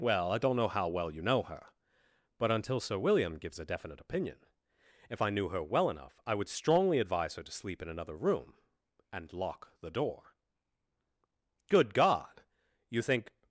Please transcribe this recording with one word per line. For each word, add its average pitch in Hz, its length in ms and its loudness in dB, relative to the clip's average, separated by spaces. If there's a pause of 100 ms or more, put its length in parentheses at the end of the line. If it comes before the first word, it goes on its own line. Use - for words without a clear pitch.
"Well, 98 300 2
I 113 80 0
don't 131 160 2
know 117 120 4
how 92 200 0
well 85 240 0
you 78 100 -10
know 110 220 2
her; 80 200 -12 (760)
but 113 100 2
until 113 300 0
Sir 107 180 -4
William 107 400 0
gives - 220 -10
a 80 60 -8
definite 80 360 -8
opinion, 156 380 -6 (720)
if 113 100 -4
I 107 80 4
knew 101 200 0
her 90 120 -2
well 120 300 2
enough, 73 340 -14
I 113 80 -2
would 101 160 -2
strongly 170 480 4
advise 90 380 0
her 82 80 -10
to - 80 -14
sleep - 320 -8
in 80 60 -8
another 82 280 -8
room, 110 380 -2 (580)
and 82 180 -10
lock 90 480 -8
the 82 120 -12
door!' 113 440 -4 (1300)
"Good 147 240 4
God! - 480 2 (480)
you 117 140 0
think 120 300 -2 (160)